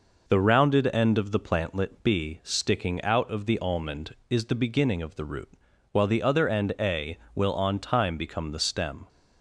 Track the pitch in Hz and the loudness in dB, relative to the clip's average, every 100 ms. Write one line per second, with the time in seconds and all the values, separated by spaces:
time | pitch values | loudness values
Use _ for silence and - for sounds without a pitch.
0 | _ _ _ 98 101 120 143 139 127 117 | _ _ _ 4 6 6 6 4 2 2
1 | 113 107 101 104 - 85 80 98 95 - | 4 2 0 -4 0 -2 -2 -4 -4 0
2 | 120 95 78 80 - - - - 92 87 | 0 0 -2 -10 -6 -4 0 -2 -2 -4
3 | - 117 - 107 101 113 92 87 78 73 | 0 0 0 -6 -2 -2 -2 -4 -4 -8
4 | 82 - _ 120 113 120 120 117 139 87 | -10 -16 _ -4 -2 -4 -2 0 0 -2
5 | 80 - 76 69 - _ _ _ _ 101 | -6 -8 -8 -8 -12 _ _ _ _ 0
6 | 101 113 123 143 151 107 101 - 104 82 | 2 2 2 2 2 0 0 0 -2 -2
7 | 73 85 - - 98 - 95 98 - 123 | -6 -10 -10 -2 -2 0 0 -2 0 0
8 | 98 82 80 - 80 76 - - 80 73 | 0 -2 -6 -6 -6 -4 -4 -4 -6 -8
9 | - _ _ _ | -18 _ _ _